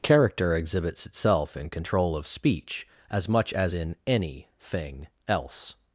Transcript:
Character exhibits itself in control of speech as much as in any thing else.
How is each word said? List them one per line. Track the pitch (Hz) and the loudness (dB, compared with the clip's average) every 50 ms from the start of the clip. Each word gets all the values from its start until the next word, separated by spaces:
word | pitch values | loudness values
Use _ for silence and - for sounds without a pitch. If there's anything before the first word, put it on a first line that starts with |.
Character | - - 151 151 135 98 - - 95 85 82 | 6 6 6 6 6 4 2 0 0 2 2
exhibits | 82 82 82 - 92 82 85 - - - | 0 0 0 -2 -2 -2 -2 -4 -6 -10
itself | - - - - 107 98 80 73 - - | -8 -6 0 2 4 4 4 2 -2 -6
in | 69 73 80 | -10 -10 -8
control | - 85 82 - - 95 90 87 80 | -6 -6 -4 0 2 2 2 2 0
of | 76 76 | -2 -4
speech | - - - - 151 98 76 - - - - - _ _ _ _ _ | -6 -8 0 2 2 2 2 -4 -10 -12 -12 -12 _ _ _ _ _
as | - 101 82 - | -4 -4 0 2
much | 110 117 107 - - | 2 2 2 0 0
as | 98 95 90 | 0 0 0
in | 90 87 82 82 85 _ _ | 0 -2 -4 -4 -6 _ _
any | - 127 113 90 78 65 - - _ _ _ | 0 2 2 0 -2 -6 -12 -18 _ _ _
thing | - - - 90 78 69 67 67 76 - _ _ _ - | -10 -6 -6 -6 -6 -6 -10 -14 -16 -16 _ _ _ -2
else. | 104 85 - - - - - - - _ _ _ | -2 -2 -2 -6 -12 -12 -12 -12 -14 _ _ _